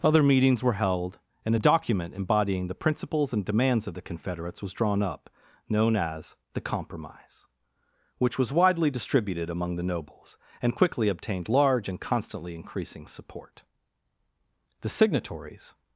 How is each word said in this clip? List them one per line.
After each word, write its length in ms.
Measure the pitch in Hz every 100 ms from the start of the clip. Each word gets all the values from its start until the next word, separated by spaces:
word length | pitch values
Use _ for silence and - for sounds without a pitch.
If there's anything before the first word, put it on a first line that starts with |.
Other 200 | 160 156
meetings 400 | 143 135 131 120
were 180 | 127 101
held, 380 | 101 92 90 - _ _
and 100 | 117
a 40 | 113
document 560 | 147 160 - 101 85
embodying 540 | 101 92 107 101 92 90
the 60 |
principles 600 | 90 156 151 151 156 143
and 100 | 110
demands 420 | 92 104 131 120 95
of 80 |
the 80 | 87
Confederates 640 | - 85 - 85 85 -
was 100 | 95
drawn 300 | - 110 101
up, 260 | 98 - - _ _ _ _
known 280 | 110 113 107
as 400 | 82 80 - - _
the 60 | -
Compromise, 880 | - 98 82 80 78 - - - _ _ _ _ _ _ _ _
which 200 | 123 -
was 160 | 117
widely 380 | 147 185 170 156
distributed 580 | 131 - 127 101 85 82
among 260 | 87 87
the 80 | 87
nobles 540 | 90 87 76 - - - _ -
and 140 | 120
quickly 340 | - 175 - 104
obtained 400 | 90 - 92 87
large 400 | 131 143 127 98
and 100 | 90
constantly 560 | - 120 - 87 85
increasing 520 | 82 - 98 85 80 76
support. 560 | - - - - - _ _ _ _ _ _ _ _ _ _ _ _
The 80 | 113
signatories 840 | - 214 143 - 80 76 87 - _ _